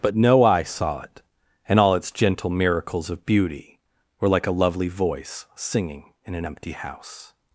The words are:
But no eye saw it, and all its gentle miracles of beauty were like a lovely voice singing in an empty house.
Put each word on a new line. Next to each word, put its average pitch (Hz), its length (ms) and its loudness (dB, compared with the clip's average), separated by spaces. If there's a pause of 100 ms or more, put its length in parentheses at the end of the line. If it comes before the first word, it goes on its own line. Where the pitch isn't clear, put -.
But 104 160 -2
no 123 260 6
eye 98 200 4
saw 78 400 -6
it, - 240 -20 (440)
and 101 120 4
all 98 160 6
its - 160 -4
gentle 95 400 0
miracles 90 580 -2
of 85 160 -10
beauty 92 540 -2 (420)
were 98 80 2
like 92 180 2
a 90 100 -2
lovely 90 320 0
voice 87 680 -6
singing 80 580 -6 (120)
in 92 100 -10
an 85 100 -6
empty 82 280 -12
house. - 600 -16 (200)